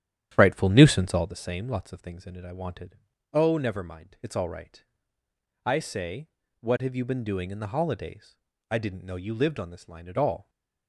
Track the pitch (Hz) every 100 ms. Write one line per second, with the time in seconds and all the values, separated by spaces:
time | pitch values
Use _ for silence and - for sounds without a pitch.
0 | _ _ _ - 98 - 98 104 151 -
1 | 92 87 85 - - 90 120 107 - 95
2 | 90 85 92 90 90 92 90 - 92 _
3 | _ _ _ 151 160 160 127 101 87 80
4 | 80 _ - 107 87 82 82 - _ _
5 | _ _ _ _ _ _ 123 147 - -
6 | 87 107 156 _ _ _ 113 123 131 127
7 | 120 131 107 95 90 104 104 131 170 117
8 | - - - _ _ _ _ 113 107 92
9 | 92 92 95 113 156 135 87 87 - 82
10 | 87 101 139 82 _ _ _ _